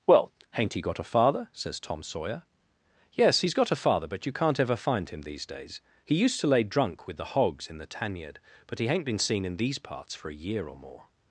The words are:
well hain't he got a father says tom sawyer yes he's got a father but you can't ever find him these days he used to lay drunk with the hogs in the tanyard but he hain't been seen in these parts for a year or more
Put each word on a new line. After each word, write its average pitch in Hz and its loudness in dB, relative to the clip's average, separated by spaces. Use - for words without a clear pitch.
well 147 8
hain't 110 0
he 90 -2
got 85 -4
a 85 -6
father 143 4
says - -8
tom 76 -8
sawyer 92 -6
yes 220 6
he's 185 0
got 262 2
a - 2
father 90 2
but 92 -8
you 139 -2
can't 151 0
ever 123 2
find 110 -2
him 80 -12
these 73 -10
days - -14
he 147 2
used 220 2
to 165 0
lay 131 6
drunk 101 -2
with 90 -10
the 85 -8
hogs 95 0
in 82 -12
the 78 -12
tanyard 87 -8
but - -10
he 117 0
hain't 156 0
been 110 -2
seen 101 0
in 90 -4
these 127 -2
parts - -12
for - -12
a 78 -10
year 90 -6
or 67 -12
more 65 -18